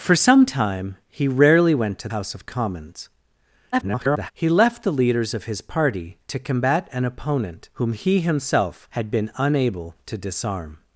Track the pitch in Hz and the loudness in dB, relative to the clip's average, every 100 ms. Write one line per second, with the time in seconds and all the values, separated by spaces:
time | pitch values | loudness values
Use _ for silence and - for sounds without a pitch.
0 | - 175 - 269 254 139 107 95 98 98 | 2 4 6 6 6 2 -2 -2 -6 -10
1 | _ - 139 131 143 165 175 143 107 98 | _ -4 -2 6 8 8 6 2 0 -4
2 | 107 107 98 - - 127 110 87 78 - | -6 -6 -6 -12 -8 -4 -4 -4 -12 -18
3 | - _ _ _ _ _ _ 254 196 202 | -20 _ _ _ _ _ _ -4 -2 -2
4 | - 147 87 - 160 170 233 240 196 139 | 0 -2 -4 -4 0 4 2 2 -4 0
5 | 123 117 110 110 - 101 - 165 151 101 | 2 2 -2 -6 -6 -10 -6 0 0 -2
6 | 85 - - 123 127 127 131 160 190 127 | -10 -16 -12 -10 -4 -2 0 -2 -4 -4
7 | 123 127 147 143 98 87 - - 117 110 | -4 -4 -4 -2 -4 -10 -20 -4 -4 -2
8 | 185 190 170 147 - 131 92 - - 127 | 0 0 0 -2 0 0 0 -6 -10 -8
9 | 110 110 107 - 139 147 127 92 82 - | -2 -2 -4 -4 0 0 0 -2 -12 -16
10 | - 107 95 - 110 95 78 76 _ | -12 -8 -8 -6 -6 -6 -8 -16 _